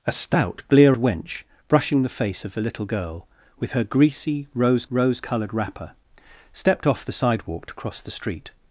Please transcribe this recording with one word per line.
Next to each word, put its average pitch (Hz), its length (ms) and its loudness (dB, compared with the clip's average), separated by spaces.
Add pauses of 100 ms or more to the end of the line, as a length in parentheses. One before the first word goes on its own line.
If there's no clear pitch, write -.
A - 40 0
stout, - 560 -2
blear 139 300 8
wench 117 480 -2 (240)
brushing 143 340 2
the 127 60 0
face - 360 -4
of 101 100 -8
the 113 60 -4
little 110 260 -4
girl 87 420 -6 (320)
with - 120 -6
her 120 120 0
greasy, 143 720 0
rose 123 360 2
rose 123 320 0
colored 107 340 -4
wrapper, 101 380 -6 (600)
stepped - 340 0
off 135 180 0
the - 80 -8
sidewalk 113 540 -2
to - 80 -16
cross - 280 -10
the - 80 -12
street. - 420 -8 (180)